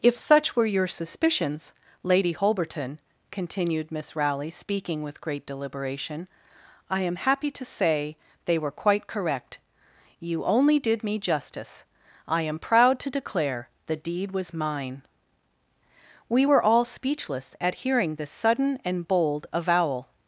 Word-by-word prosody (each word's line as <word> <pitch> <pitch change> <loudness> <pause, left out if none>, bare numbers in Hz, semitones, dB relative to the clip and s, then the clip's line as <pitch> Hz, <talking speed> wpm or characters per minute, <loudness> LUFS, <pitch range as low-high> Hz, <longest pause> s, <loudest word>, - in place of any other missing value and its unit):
"If 240 0 +6
such 300 +5 +5
were 235 -2 +4
your 195 -3 +1
suspicions, 165 - -1 0.3
Lady 185 -1 +3
Holberton," 165 -7 -1 0.3
continued 175 -4 -3
Miss 155 -1 -7
Rowley, 145 0 0
speaking 175 -3 -4
with 145 0 -9
great 145 -3 -5
deliberation 140 +4 -6 0.6
"I 190 0 0
am 175 -1 -1
happy 275 +6 +1
to 275 - -7
say 155 -9 0 0.3
they 170 -1 +2
were 150 -3 -3
quite 205 +7 +2
correct 165 - -4 0.6
you 170 -1 -4
only 285 +9 +5
did 225 -4 0
me 215 0 -1
justice 170 -8 -4 0.4
I 165 +1 +1
am 155 -1 -3
proud 240 +8 +6
to 275 - -4
declare 150 - -2 0.2
the 160 - -2
deed 175 +5 -5
was 185 -2 -4
mine" 145 -4 -4 1.3
We 255 +4 +4
were 285 0 +6
all 230 +3 +6
speechless 245 - -4
at 180 0 -1
hearing 245 -12 +1
this 150 -1 -7
sudden 265 +4 +1
and 180 -1 -2
bold 160 -5 +1
avowal. 170 -6 +1
175 Hz, 140 wpm, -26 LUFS, 150-225 Hz, 1.3 s, If